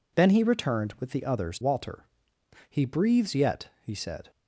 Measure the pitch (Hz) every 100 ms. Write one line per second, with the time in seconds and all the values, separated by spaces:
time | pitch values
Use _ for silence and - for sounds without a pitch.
0 | _ - 185 214 226 233 - 113 107 -
1 | 127 139 131 120 85 85 127 131 - -
2 | _ _ _ _ _ - _ - 135 151
3 | 220 240 202 135 135 - - _ - 101
4 | - 82 - _